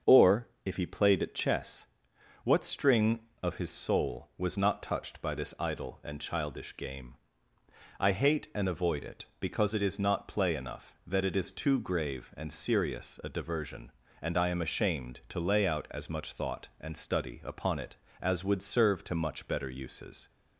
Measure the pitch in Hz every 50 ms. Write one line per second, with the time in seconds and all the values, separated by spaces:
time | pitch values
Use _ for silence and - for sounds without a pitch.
0 | _ - 127 131 101 90 98 120 - _ _ _ _ 98 90 95 90 - - -
1 | 104 101 98 85 85 - - - - 139 110 71 - - - - - _ _ _
2 | _ _ _ _ - - - - - 117 143 175 - - - - - 143 123 110
3 | 107 110 113 113 - _ _ _ - 87 - - 92 80 - - - - 104 90
4 | 76 67 60 62 - _ _ - 90 90 - 98 98 101 104 - - - - 69
5 | - - - - - 78 76 69 73 - - - 82 82 78 69 69 64 60 -
6 | - - 73 71 - - - 82 78 76 67 71 67 - - - 69 65 67 67
7 | 64 62 62 _ _ _ _ _ _ _ _ _ _ - - - - - - -
8 | 95 101 95 95 131 143 156 151 - - - 107 98 95 87 80 92 87 78 71
9 | - 55 - _ - - _ _ - 87 - - 104 98 107 104 101 98 - -
10 | 98 101 101 - - - - 104 98 90 80 69 64 62 55 - - - - _
11 | _ 80 92 95 92 95 85 98 90 - - - - 139 139 127 107 - 92 85
12 | 78 71 67 64 58 - - - 78 82 - - - - 117 101 90 73 62 60
13 | - - - - - 78 - 85 71 80 85 78 76 - - 57 58 - _ _
14 | _ _ _ - - 85 85 87 90 90 90 87 85 80 - - 110 95 82 71
15 | 62 62 62 - - - - 92 85 92 101 107 101 87 78 76 - - - 73
16 | 76 - 82 78 - - - - 80 65 64 - - - _ _ - 80 78 -
17 | - - - 82 69 64 58 - - - 73 - - 95 85 73 64 - - _
18 | _ _ - - - 92 95 87 92 98 101 92 - - - 123 113 104 98 85
19 | - - 90 82 80 76 - - - - 80 71 71 65 64 65 65 64 - -
20 | - - - - - - _ _ _ _ _